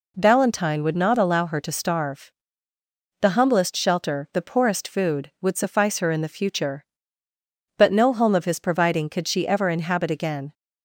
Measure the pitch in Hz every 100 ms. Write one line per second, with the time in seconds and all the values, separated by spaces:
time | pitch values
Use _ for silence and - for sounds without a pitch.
0 | _ - 208 254 254 - 165 151 151 165
1 | 185 247 180 170 170 156 - 151 - 170
2 | 143 135 - _ _ _ _ _ _ _
3 | _ _ 202 185 262 220 180 - 196 175
4 | - 143 143 180 - 247 247 185 - 196
5 | 185 143 139 _ 185 - 196 - 208 -
6 | 170 156 156 - 196 - 147 139 _ _
7 | _ _ _ _ _ _ _ - 208 202
8 | 254 226 226 190 175 165 - 170 170 165
9 | 151 - 160 185 - 202 190 165 165 175
10 | 170 156 160 143 143 _ _ _